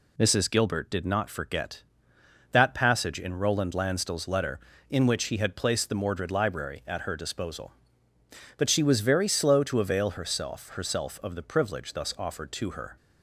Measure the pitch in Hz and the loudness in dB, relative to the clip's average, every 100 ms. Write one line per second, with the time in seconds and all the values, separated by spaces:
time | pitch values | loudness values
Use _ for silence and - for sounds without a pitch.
0 | _ - 110 110 - 110 110 82 73 92 | _ 0 2 4 2 2 2 0 -2 -4
1 | 90 101 - - 80 85 - - _ _ | 0 -2 -2 -8 -6 -4 -6 -12 _ _
2 | _ _ _ _ _ 123 127 - 120 120 | _ _ _ _ _ 4 4 4 2 2
3 | 85 78 90 90 101 101 92 90 95 92 | -2 -4 -8 0 0 2 0 0 0 -2
4 | - 85 - 95 78 65 - - _ 135 | -2 -6 -2 -2 -2 -6 -16 -20 _ 4
5 | 127 113 - 107 104 - 120 117 - 104 | 4 4 0 0 -2 0 0 0 0 -2
6 | 101 98 90 95 107 87 69 71 - 90 | 0 -2 -2 0 0 -2 -8 -10 -6 -6
7 | - 80 80 - 87 80 - _ _ _ | -4 -6 -6 -6 -8 -8 -14 _ _ _
8 | _ _ _ - - - 147 - 143 123 | _ _ _ -20 -20 -2 0 4 4 4
9 | 107 151 202 - 151 143 143 123 95 95 | 6 4 4 2 6 6 4 0 2 2
10 | 104 95 82 - 73 - - - 90 92 | 0 -2 -6 -6 -6 -10 -12 -8 -4 -4
11 | 71 - 101 87 - 160 120 69 - 78 | -4 -8 -8 -8 -2 0 0 -4 -8 -8
12 | 73 - 90 - 73 - 95 80 53 - | -6 -6 -6 -6 -10 -6 -6 -6 -12 -14
13 | _ _ | _ _